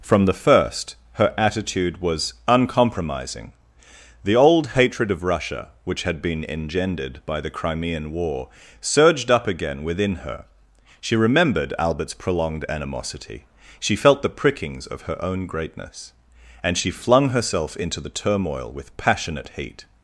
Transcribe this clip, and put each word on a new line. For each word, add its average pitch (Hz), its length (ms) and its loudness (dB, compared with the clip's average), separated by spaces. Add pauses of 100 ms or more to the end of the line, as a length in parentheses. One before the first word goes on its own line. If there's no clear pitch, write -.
From 101 240 4
the 95 80 4
first, - 600 2 (180)
her - 240 2
attitude 98 640 0
was 82 320 -2 (140)
uncompromising. 87 1040 0 (720)
The 101 120 2
old 147 340 8
hatred 123 420 2
of 85 120 -2
Russia, 82 460 -2 (160)
which 90 180 -4
had 85 180 -2
been 80 280 -2
engendered 78 760 -4
by 78 140 -4
the 76 120 -6
Crimean 82 600 -4
War, 78 380 -4 (320)
surged 151 500 4
up 120 160 4
again 76 360 -6
within 90 320 -2 (120)
her; 60 180 -10 (540)
she - 160 -2
remembered 113 600 2
Albert's 80 380 -2
prolonged 80 520 -2
animosity; 67 760 -8 (340)
she - 160 0
felt 139 280 4
the 101 120 -4
prickings 73 520 -2
of - 160 -10
her - 200 -6
own 92 220 -4
greatness; - 680 -10 (500)
and 90 160 0
she 92 120 -2
flung 127 380 4
herself 104 480 -2
into 82 240 -4
the 76 80 -10
turmoil 76 640 -2
with 67 260 -14
passionate 82 640 -2
heat. 62 260 -10 (200)